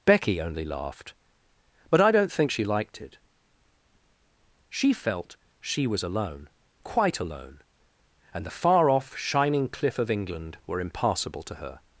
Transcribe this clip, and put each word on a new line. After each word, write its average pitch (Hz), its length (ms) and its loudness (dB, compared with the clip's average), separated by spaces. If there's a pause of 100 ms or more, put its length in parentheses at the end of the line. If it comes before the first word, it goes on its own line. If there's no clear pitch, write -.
Becky 123 360 4
only 80 240 -4
laughed: 71 480 -8 (760)
but 165 120 6
I 208 100 8
don't 202 200 4
think 147 180 2
she - 140 -2
liked 104 380 -2
it. - 160 -16 (1500)
She 269 240 2
felt 95 420 -4 (240)
she - 260 -4
was 107 160 -2
alone, 87 460 -4 (360)
quite - 360 0
alone, 71 400 -8 (760)
and 90 120 -6
the - 40 -10
far 170 400 4
off 135 280 0
shining 143 500 0
cliff - 320 -2
of 113 100 -2
England 87 560 -4
were 90 140 -4
impassable 90 640 -2
to - 120 -12
her. 67 260 -12 (180)